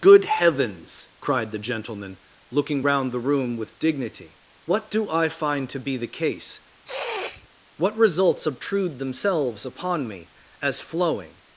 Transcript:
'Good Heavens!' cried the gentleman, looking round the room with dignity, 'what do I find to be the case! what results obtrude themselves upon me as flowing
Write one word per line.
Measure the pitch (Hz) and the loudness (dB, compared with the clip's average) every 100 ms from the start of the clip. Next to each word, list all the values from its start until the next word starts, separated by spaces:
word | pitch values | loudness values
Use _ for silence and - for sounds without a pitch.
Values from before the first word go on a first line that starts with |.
'Good | 190 202 | 12 10
Heavens!' | - - 170 139 120 87 82 - - - | 8 2 4 4 -2 -4 -10 -10 -10 -8
cried | - 131 110 | -2 -2 -2
the | 107 | -6
gentleman, | 110 113 107 104 95 95 - - - | -6 -6 -6 -10 -10 -14 -20 -20 -4
looking | 135 135 143 | -2 0 0
round | 139 143 131 | 2 0 0
the | 123 | -4
room | 123 143 123 117 | 0 0 0 -4
with | 110 - | -8 -2
dignity, | 160 143 117 - 82 - _ - | -2 -2 -6 -10 -16 -20 _ -16
'what | - 208 208 | -2 -2 0
do | 214 208 | -4 0
I | 160 160 | 0 -2
find | - 151 143 131 | -2 -2 -2 -4
to | 135 | -6
be | 127 127 | -4 -6
the | 113 | -6
case! | - 160 104 - - - - - 539 508 427 339 - - - - - | -4 -4 -4 -8 -10 -14 -20 -12 -8 -6 -6 -6 -10 -20 -20 -20 -2
what | 185 | -2
results | 226 220 160 190 - 156 | 4 4 6 2 4 -2
obtrude | 131 - 196 180 127 | -4 -2 0 -2 -4
themselves | 135 123 202 175 131 107 131 | -4 -2 0 2 0 -4 -10
upon | - 180 170 120 | -6 -4 -2 -4
me | 98 82 - - - | -8 -14 -20 -20 -4
as | 143 127 | -2 -2
flowing | - 165 170 117 80 - - | -4 -2 0 0 -6 -18 -20